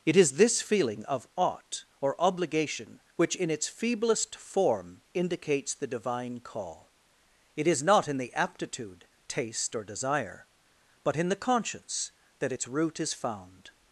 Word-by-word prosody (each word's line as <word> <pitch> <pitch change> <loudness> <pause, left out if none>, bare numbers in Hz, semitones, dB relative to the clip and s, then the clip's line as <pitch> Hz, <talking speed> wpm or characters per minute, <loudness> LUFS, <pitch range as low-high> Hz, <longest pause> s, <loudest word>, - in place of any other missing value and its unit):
It 160 +3 +4
is 180 -9 +9
this 220 - +7
feeling 110 - +1
of - - -3
ought, - - -1
or 140 0 -1
obligation, 175 -5 0 0.2
which 170 - +4
in 180 -2 -1
its 150 -1 0
feeblest 225 -1 +1
form 95 - 0
indicates 175 -6 -1
the 140 - -6
Divine 125 -1 -5
call. - - -11 0.7
It 150 +2 0
is 160 -5 +4
not 195 -1 +7
in 145 -2 -2
the 125 -3 -5
aptitude, 130 - -4 0.2
taste, - - -2
or - - -4
desire, - - -3 0.6
but 145 0 +1
in 170 +2 +2
the 195 - +2
conscience, 240 +1 -1 0.3
that 135 -2 -1
its 125 -1 -3
root 155 +5 -1
is 155 -2 0
found. 95 -4 -8
155 Hz, 150 wpm, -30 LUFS, 125-185 Hz, 0.7 s, is